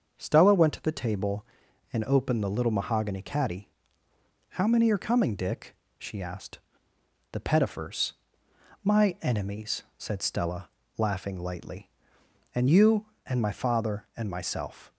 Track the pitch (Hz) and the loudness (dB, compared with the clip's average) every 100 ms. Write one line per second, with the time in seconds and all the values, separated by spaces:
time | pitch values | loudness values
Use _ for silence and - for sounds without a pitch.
0 | _ _ - 151 190 196 160 - - 156 | _ _ 2 6 6 6 4 2 -4 -2
1 | 120 101 101 101 _ _ _ _ _ 117 | -2 0 0 -2 _ _ _ _ _ -4
2 | 110 139 131 120 101 107 120 107 - 110 | 2 2 2 -2 0 0 0 0 0 0
3 | 107 95 - 147 123 92 - _ _ _ | 0 -6 -4 -2 -2 -4 -10 _ _ _
4 | _ _ _ _ _ - 208 233 226 208 | _ _ _ _ _ -2 2 4 4 2
5 | - 247 156 90 92 117 - _ _ _ | 0 2 2 0 -2 -4 -10 _ _ _
6 | - 101 87 95 - - _ _ _ _ | -10 -6 -6 -8 -12 -18 _ _ _ _
7 | _ _ _ - - 156 131 - 80 - | _ _ _ -8 0 2 2 -4 -10 -6
8 | - _ _ _ _ _ - - 196 208 | -6 _ _ _ _ _ -20 -6 0 2
9 | 208 - 143 110 98 104 107 - - _ | 2 0 -2 0 -2 -6 -8 -10 -10 _
10 | - 98 - - 85 87 90 _ _ - | -6 -4 -2 -2 -2 -4 -10 _ _ -2
11 | 107 98 101 92 90 90 - 92 - _ | -2 -2 -6 -6 -6 -8 -10 -12 -14 _
12 | _ _ _ _ _ 127 127 175 214 220 | _ _ _ _ _ -2 4 6 6 2
13 | - _ - 127 107 - 123 117 110 104 | -4 _ -4 -2 -2 -2 0 0 -2 -6
14 | _ - 107 90 - - 76 - - | _ -6 -6 -4 -6 -6 -8 -12 -20